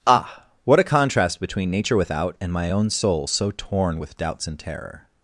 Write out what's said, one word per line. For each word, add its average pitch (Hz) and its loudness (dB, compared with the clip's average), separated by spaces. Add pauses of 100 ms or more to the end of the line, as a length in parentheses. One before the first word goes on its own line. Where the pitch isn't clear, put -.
Ah, - 2 (180)
what 131 6
a 139 4
contrast 139 2
between 92 -4
nature 104 0
without 85 0
and 87 -4
my 87 -2
own 104 2
soul 87 0
so - -2
torn 90 -2
with 80 -10
doubts 82 -6
and 78 -8
terror! - -12 (160)